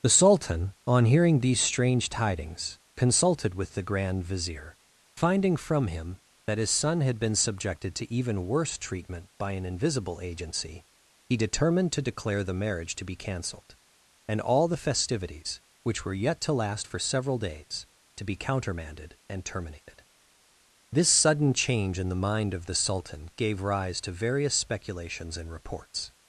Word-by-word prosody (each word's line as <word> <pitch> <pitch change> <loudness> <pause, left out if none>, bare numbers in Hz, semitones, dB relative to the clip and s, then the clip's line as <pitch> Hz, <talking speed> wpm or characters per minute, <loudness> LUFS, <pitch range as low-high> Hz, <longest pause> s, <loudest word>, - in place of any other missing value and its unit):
The 130 - +5
sultan, 100 - +7
on 125 -1 +6
hearing 155 +3 +6
these 125 0 +4
strange 125 -2 +3
tidings, 85 -4 -4 0.2
consulted 140 - +4
with 95 0 -7
the 100 - -4
grand 95 -1 -2
vizier; 85 -3 -6 0.4
finding 185 +1 +3
from 145 -6 0
him 85 +3 -9 0.3
that 105 -1 -1
his 110 -4 0
son 160 +3 +3
had 130 -5 +1
been 110 -1 0
subjected 95 -3 0
to 115 - -6
even 115 -7 -2
worse 145 - 0
treatment 90 -1 -9
by 100 -1 -4
an 95 -1 -6
invisible 90 - -3
agency, 85 -2 -7 0.5
he 125 - +2
determined 165 +10 +2
to 145 - -1
declare 105 -5 -3
the 95 0 -5
marriage 100 -6 -3
to 95 - -8
be 95 -1 -8
cancelled, 90 -2 -8 0.5
and 110 0 -1
all 135 +8 +4
the 170 - -4
festivities, 100 - -2 0.2
which - - -2
were 95 +6 -2
yet 165 - -1
to 155 - 0
last 105 -6 -2
for - - -8
several 130 +6 0
days, 75 -9 -7 0.3
to - - -10
be 100 -2 -5
countermanded 90 - -5
and 95 -1 -9
terminated. 85 -4 -10 0.9
This 160 +2 +5
sudden 150 -4 +7
change 105 -8 +1
in 95 - -3
the 90 +1 -3
mind 105 -1 0
of 90 -2 -8
the 95 - -7
sultan 85 -3 -1
gave 105 -5 -2
rise 95 -3 -2
to 95 +3 -5
various 140 +2 +1
speculations 85 -6 -4
and 80 -1 -11
reports. 80 -3 -8
100 Hz, 160 wpm, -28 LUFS, 90-125 Hz, 0.9 s, sultan